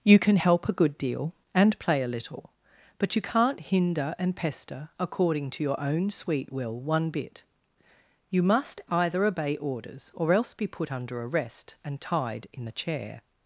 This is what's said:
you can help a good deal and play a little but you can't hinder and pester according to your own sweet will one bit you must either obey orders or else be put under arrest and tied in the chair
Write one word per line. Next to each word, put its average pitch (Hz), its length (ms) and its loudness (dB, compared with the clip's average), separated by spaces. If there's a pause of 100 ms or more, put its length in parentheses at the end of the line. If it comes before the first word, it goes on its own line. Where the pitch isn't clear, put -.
you 208 140 10
can 208 200 4
help 175 340 4
a 208 40 -2
good 151 240 2
deal 131 380 -4 (180)
and 208 260 6
play 143 240 2
a 123 40 -2
little - 460 -8 (460)
but - 160 0
you 214 60 2
can't 240 380 2
hinder 170 580 0
and 180 180 -2
pester 143 540 -6 (100)
according 160 520 0
to - 120 -6
your 139 160 0
own 160 320 0
sweet 147 420 -4
will 120 260 -6
one 156 320 0
bit - 320 -8 (880)
you 180 140 2
must 220 460 2
either 175 360 0
obey 151 320 -2
orders 131 580 -8
or 165 180 2
else 226 200 2
be 208 140 -4
put 147 240 -6
under 123 300 -6
arrest 127 600 -4
and 139 160 -6
tied 120 540 -4
in 123 120 -10
the 113 100 -8
chair 113 500 -6 (220)